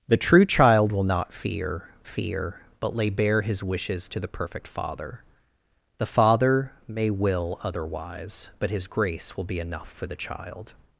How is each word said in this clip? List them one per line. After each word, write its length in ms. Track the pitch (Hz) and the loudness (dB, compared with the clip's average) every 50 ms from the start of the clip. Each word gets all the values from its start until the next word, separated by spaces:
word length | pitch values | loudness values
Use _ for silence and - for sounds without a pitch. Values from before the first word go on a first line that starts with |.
| _ | _
The 100 | - 117 | 4 2
true 280 | - - - 170 180 202 | 2 6 6 8 8 8
child 460 | 196 - - 139 120 113 107 107 104 | 6 6 6 6 8 8 6 4 2
will 120 | 104 98 98 | 2 0 0
not 300 | 95 92 87 - - - | 2 0 0 -2 -6 -10
fear 560 | - - - 95 92 90 85 82 85 - - - _ _ | -10 -8 -6 -6 -4 -6 -6 -6 -8 -10 -14 -20 _ _
fear, 540 | - - - 104 95 92 85 85 85 - - - _ _ _ | -10 -8 -6 -6 -4 -4 -4 -6 -6 -8 -12 -20 _ _ _
but 160 | - 110 - | -8 -6 -2
lay 140 | 117 110 107 | -2 -2 -2
bare 320 | 101 107 107 104 107 107 | 0 0 2 2 2 2
his 220 | 101 107 104 95 95 | 0 0 -4 -4 -2
wishes 460 | 92 95 87 - - 98 87 - - | -4 -4 -4 -4 -4 -4 -4 -4 -6
to 100 | - 107 | -6 -6
the 80 | 92 | -6
perfect 400 | - - - 87 - - - - | -6 -6 -8 -8 -8 -8 -14 -14
Father. 560 | - - - - 80 73 71 78 - 123 - _ _ _ _ _ _ _ _ _ _ _ _ _ _ _ _ | -10 -8 -6 -6 -6 -6 -8 -10 -12 -12 -16 _ _ _ _ _ _ _ _ _ _ _ _ _ _ _ _
The 80 | 113 | -6
Father 640 | - - - 110 107 113 113 127 131 131 135 135 135 - _ _ | 0 4 4 6 6 6 6 4 4 4 2 0 -4 -12 _ _
may 240 | - 107 110 110 107 | -10 -4 -2 0 0
will 480 | 104 95 101 98 92 90 87 85 90 - - | 0 2 2 0 2 0 -2 -4 -6 -6 -6
otherwise, 880 | 98 87 87 80 80 80 78 80 87 87 80 87 104 - - - - - _ | -6 -6 -6 -6 -6 -6 -8 -8 -10 -12 -12 -8 -8 -8 -8 -8 -12 -8 _
but 120 | 107 92 | -4 -2
his 160 | 107 95 92 | -2 -4 -4
grace 500 | - - 107 107 92 82 78 - - - | -4 -2 0 0 0 0 -4 -6 -6 -4
will 60 | - 90 | -6 -6
be 160 | 95 95 85 | -4 -4 -6
enough 300 | 82 85 82 76 - - | -4 -6 -8 -10 -12 -16
for 180 | - - 95 | -12 -10 -10
the 80 | 87 87 | -10 -8
child. 580 | - - - - - 90 98 - - 110 - - - _ _ _ | -10 -10 -10 -10 -12 -12 -14 -14 -14 -16 -18 -20 -20 _ _ _